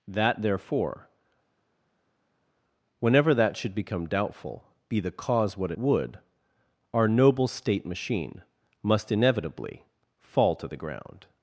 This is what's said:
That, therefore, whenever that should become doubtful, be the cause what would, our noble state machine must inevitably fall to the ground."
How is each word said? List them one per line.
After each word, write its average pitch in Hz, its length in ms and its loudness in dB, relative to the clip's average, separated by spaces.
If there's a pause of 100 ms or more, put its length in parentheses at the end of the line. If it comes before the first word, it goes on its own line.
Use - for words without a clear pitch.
That, 107 340 0
therefore, 101 680 -4 (1900)
whenever 139 340 4
that 110 220 2
should 98 180 -8
become 95 320 -4
doubtful, 98 580 -4 (240)
be 107 120 -2
the 87 120 -4
cause 110 440 -2
what 92 220 -4
would, 101 420 -2 (760)
our 113 140 4
noble 127 400 4
state - 380 -4
machine 90 560 -6 (400)
must 104 300 2
inevitably 104 760 -2 (320)
fall 101 380 0
to - 120 -12
the 73 100 -10
ground." 78 500 -12 (160)